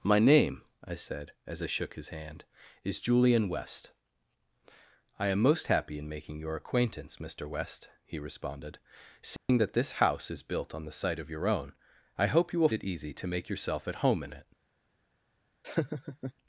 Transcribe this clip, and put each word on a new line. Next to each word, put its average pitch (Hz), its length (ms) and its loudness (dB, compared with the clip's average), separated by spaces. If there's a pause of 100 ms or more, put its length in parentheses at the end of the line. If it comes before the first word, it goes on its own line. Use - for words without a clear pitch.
"My 104 140 6
name," 107 460 6 (200)
I 85 120 -6
said 73 360 -4 (140)
as - 160 -6
I 85 60 -2
shook - 260 -4
his - 160 -8
hand, 78 360 -10 (380)
"is 95 160 -2
Julian 120 500 4
West." - 420 -4 (1300)
"I 101 80 0
am 98 160 2
most 156 240 4
happy 76 320 2
in 76 100 -6
making 78 300 -8
your 80 160 -4
acquaintance, 113 640 -2
Mister - 280 -6
West," - 420 -6 (140)
he - 140 -8
responded. 73 600 -8 (420)
"Seeing - 380 2
that 107 160 2
this - 260 0
house 80 320 2
is 76 100 -6
built 80 320 -4
on 80 120 -6
the 78 60 -8
site 85 280 -2
of 76 100 -10
your 80 200 -2
own, 87 240 -2 (440)
I 101 100 2
hope 160 260 2
you 170 80 2
will 156 100 6
it 107 140 -2
easy 76 300 -4
to - 120 -6
make 90 220 -2
yourself 85 360 -2
at 90 100 -4
home 107 280 2
in 67 80 -12
it." - 140 -16 (2000)